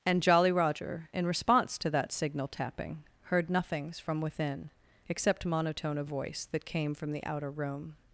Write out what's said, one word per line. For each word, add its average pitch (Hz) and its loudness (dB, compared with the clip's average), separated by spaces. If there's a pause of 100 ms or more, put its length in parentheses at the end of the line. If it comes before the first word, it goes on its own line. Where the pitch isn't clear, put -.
And 180 4
Jolly 180 8
Roger, 165 0
in 180 0
response 226 4
to - -2
that 147 0
signal 143 -2
tapping, - -6 (200)
heard 175 0
nothings 170 -2
from 156 -2
within, 156 -4 (360)
except - 0
monotone 160 -2
of 143 -4
voice - -6
that 156 -4
came 147 -2
from 147 -6
the 151 -6
outer 147 -4
room. 147 -6 (180)